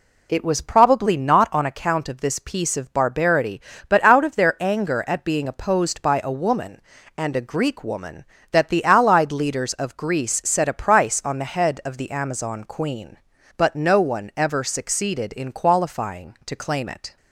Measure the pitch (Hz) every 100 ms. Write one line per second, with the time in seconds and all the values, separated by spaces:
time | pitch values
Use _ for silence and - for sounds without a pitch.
0 | _ _ _ 165 165 151 - 226 240 262
1 | 214 160 135 165 220 151 143 - 170 165
2 | 147 127 143 - - 185 170 143 127 139
3 | 127 131 170 160 113 98 - - - 202
4 | 214 254 311 - 170 - 185 214 185 120
5 | - 175 - 156 139 - - 185 175 -
6 | 147 143 135 135 185 240 98 - _ -
7 | - - 151 135 120 151 269 - 117 104
8 | 90 80 - _ _ 165 151 170 156 202
9 | 240 175 151 143 147 135 127 - 135 -
10 | 151 170 120 - - - 147 - - 214
11 | 113 - 143 135 135 180 175 135 135 127
12 | 131 139 139 123 117 110 107 - 156 120
13 | 85 - _ _ _ - 170 151 160 202
14 | 160 117 101 - 156 147 131 - - -
15 | 202 147 107 - 135 - 170 180 175 -
16 | 107 90 90 - - 131 - 143 110 -
17 | - _ _